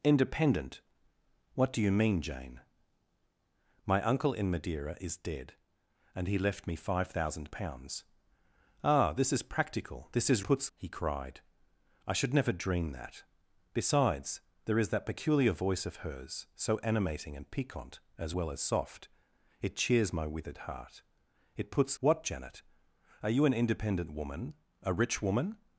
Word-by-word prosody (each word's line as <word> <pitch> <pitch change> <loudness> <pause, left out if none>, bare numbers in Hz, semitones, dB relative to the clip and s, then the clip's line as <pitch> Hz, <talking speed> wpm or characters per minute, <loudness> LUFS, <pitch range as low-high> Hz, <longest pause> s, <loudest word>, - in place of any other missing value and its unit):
"Independent! 140 - +4 0.7
What 130 0 +3
do 125 - 0
you 100 -2 +4
mean, 100 -4 +4
Jane?" 65 -5 -9 1.2
"My 95 +1 +4
uncle 130 +6 +3
in 105 -5 -1
Madeira 80 -4 -3
is 85 -4 -4
dead, 80 -7 -8 0.6
and 90 -1 -3
he 100 0 +1
left 100 +1 0
me 85 - -3
five 90 +3 -1
thousand 80 -2 -3
pounds." 65 +1 -7 0.8
"Ah! 145 -1 +6
this 135 +2 +3
is 135 - +2
practical, 70 +7 -3
this 120 -1 +2
is 125 -8 +5
puts!" 140 +4 +2
he - - -9
cried: 70 -2 -5 0.7
"I - - 0
should 125 - +1
never 145 -4 +5
dream 85 -3 -1
that. - - -12 0.5
Besides, 115 - +2 0.3
there 110 0 +3
is 110 -6 +2
that - - -1
peculiar 140 -7 +4
voice 95 -1 0
of - - -8
hers, 65 0 -7
so 110 - +1
animating 95 -10 -1
and 70 0 -13
piquant, - - -7 0.2
as 85 +1 -5
well 85 -3 -1
as 70 - -7
soft: - - -1 0.5
it - - -4
cheers 115 -6 +4
my 80 -3 -2
withered 80 0 -7
heart; - - -10 0.5
it - - -6
puts., 140 0 +2
What, 160 +4 +5
Janet! 65 - -6 0.6
Are - - -1
you 130 +7 +5
an 145 - +7
independent 110 -8 0
woman? 75 -2 -7 0.3
A - - 0
rich 115 +1 +2
woman?" 120 - 0
95 Hz, 155 wpm, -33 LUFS, 75-125 Hz, 1.2 s, an